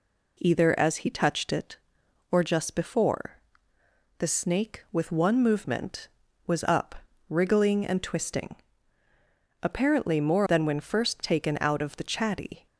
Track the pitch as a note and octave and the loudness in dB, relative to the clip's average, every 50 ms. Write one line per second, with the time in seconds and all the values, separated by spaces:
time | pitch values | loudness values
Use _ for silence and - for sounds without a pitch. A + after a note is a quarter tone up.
0 | _ _ _ _ _ _ _ _ - F3 E3 E3+ E3 E3 - - D3+ D#3+ - - | _ _ _ _ _ _ _ _ 2 2 4 6 6 4 4 4 2 0 0 -2
1 | - A#3+ - - - D3 - - - - D3 D3+ - _ - _ _ _ _ _ | -6 -6 -2 0 0 0 0 -2 -6 -4 -4 -6 -6 _ -20 _ _ _ _ _
2 | _ _ _ _ _ _ - F3+ E3+ - F3 D#3+ - - - - E3 - - A#3 | _ _ _ _ _ _ 2 2 2 2 0 0 -2 -2 -4 -4 -6 -2 0 0
3 | G#3+ C#3+ - - - - - _ _ _ _ _ _ _ _ _ _ _ _ _ | 2 2 0 -2 -8 -16 -18 _ _ _ _ _ _ _ _ _ _ _ _ _
4 | _ _ _ _ E3+ D#3+ - - - F#3 F3 F#3+ A3 - - - - _ - E3 | _ _ _ _ -4 -2 -2 -2 0 0 0 0 -2 -4 -10 -20 -18 _ -4 -4
5 | D#3+ - E3+ D#3+ E3 F#3+ A3+ C4 B3 A3+ G#3+ G3 - - A#2+ - - - - - | -2 0 0 2 2 4 4 4 4 2 2 0 -2 -4 -4 -4 -4 -8 -12 -14
6 | - _ _ _ _ _ _ _ _ - E3+ D#3+ - - E3+ D3 - _ - - | -18 _ _ _ _ _ _ _ _ -2 -2 0 2 2 0 0 0 _ -12 -18
7 | - _ _ _ _ _ E3+ E3 F#3 F3+ G#3+ G#3 G#3 G#3 G3+ G3+ G3+ - F#3 F#3 | -18 _ _ _ _ _ 0 0 2 4 4 4 4 2 2 0 0 -2 -2 -2
8 | - - - D#3+ - - - - - - - - _ _ _ _ _ _ _ _ | -2 -4 -4 -4 -4 -4 -6 -8 -8 -8 -16 -20 _ _ _ _ _ _ _ _
9 | _ _ _ _ _ _ _ _ _ _ _ _ - F3 - - B3+ C#4+ D4+ C4+ | _ _ _ _ _ _ _ _ _ _ _ _ -8 -6 -2 0 2 2 2 2
10 | - E3+ D#3+ D3+ D3 D3+ E3 G3+ G#3 - F3 D#3+ D#3 D3+ D3 D3 - - - G#3+ | 2 0 0 2 2 2 2 2 4 4 2 2 2 2 0 -2 -4 -2 -2 0
11 | A#3 - - - - - E3+ D#3 - D#3+ D3+ - - D3+ D3 D3 D3 D3 - - | 0 0 -4 -6 -2 0 0 0 0 -2 -2 0 0 0 0 0 -4 -6 -6 -10
12 | - - - - A3 A3 G3 - - - - - _ _ _ | -8 -8 -4 -2 -2 -2 -2 -4 -8 -14 -14 -16 _ _ _